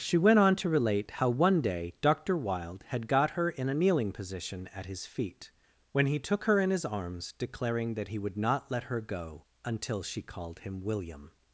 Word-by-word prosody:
She 175 - +3
went 215 +5 +8
on 195 -1 +8
to 190 -2 -2
relate 110 -10 +2
how 130 - +1
one 170 +8 +5
day 90 - -3
Doctor 155 +5 +3
Wilde 95 - -4
had 120 -4 -4
got 140 +7 +3
her 170 0 +2
in 135 -4 -3
a - - 0
kneeling 155 - +3
position 95 -1 -8
at 95 -1 -9
his 95 -1 -8
feet, - - -7 0.4
when 140 0 +4
he 145 +2 +1
took 205 +9 -2
her 210 -2 +6
in 190 -1 +3
his 185 -4 0
arms, 90 -5 -6
declaring 115 -2 -3
that 105 -2 -4
he 110 +1 -6
would 105 0 -5
not 130 +5 0
let 120 -1 -2
her 120 -2 -4
go 85 -8 -9 0.2
until 110 -3 -3
she - - -5
called 85 -1 -11
him 95 -1 -9
William. 85 -7 -6
115 Hz, 210 wpm, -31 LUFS, 95-150 Hz, 0.4 s, went